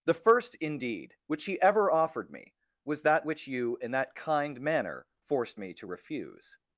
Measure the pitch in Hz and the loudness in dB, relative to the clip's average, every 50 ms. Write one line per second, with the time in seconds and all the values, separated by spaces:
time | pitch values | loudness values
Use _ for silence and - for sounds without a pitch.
0 | _ 165 165 - - 226 233 247 233 - - - 156 151 151 135 127 120 110 85 | _ 2 0 4 6 6 6 6 4 -2 -8 -6 -6 -6 -4 -4 -4 -4 -4 -6
1 | 67 - - _ _ - 151 151 - 196 190 - 175 190 196 220 202 185 147 160 | -8 -14 -18 _ _ -6 -4 -4 -2 -6 0 4 4 6 6 6 4 4 4 4
2 | 160 160 - 123 92 71 71 60 - - _ _ _ _ _ _ _ 143 151 - | 2 0 -2 -8 -8 -8 -14 -18 -18 -20 _ _ _ _ _ _ _ -6 -6 0
3 | - 151 151 160 - 151 156 - - 143 131 123 120 117 120 - 127 117 127 131 | 2 4 4 4 2 -2 -4 -4 -6 -6 -4 -2 -2 -2 -2 -4 -4 -4 -2 -2
4 | 135 - _ - - 160 156 147 147 147 139 123 135 156 160 143 110 87 69 64 | -2 -4 _ -10 -2 0 0 0 0 -2 -6 -6 -4 0 0 0 -2 -2 -8 -10
5 | - _ _ _ _ - 143 131 117 - - - 98 92 85 - - 92 90 - | -14 _ _ _ _ -2 0 0 0 -2 -6 -10 -10 -10 -10 -12 -10 -10 -10 -12
6 | _ - 151 131 87 - 50 - - - - _ _ _ _ | _ -10 -8 -8 -8 -10 -14 -18 -20 -20 -20 _ _ _ _